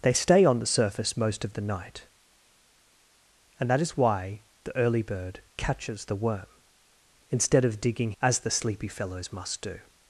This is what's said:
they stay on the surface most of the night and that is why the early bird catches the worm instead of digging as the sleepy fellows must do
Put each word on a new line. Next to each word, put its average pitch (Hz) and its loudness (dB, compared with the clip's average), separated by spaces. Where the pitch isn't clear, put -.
they 131 4
stay 180 6
on 123 4
the 113 -4
surface 113 0
most 110 -2
of 104 -8
the - -6
night 101 -6
and 127 0
that 131 4
is 165 -2
why 104 0
the - -12
early 120 2
bird 95 -8
catches - -6
the 104 -2
worm 101 -2
instead 127 4
of 110 -2
digging 117 -2
as 127 2
the 110 -6
sleepy 107 -4
fellows 92 -8
must - -10
do 87 -10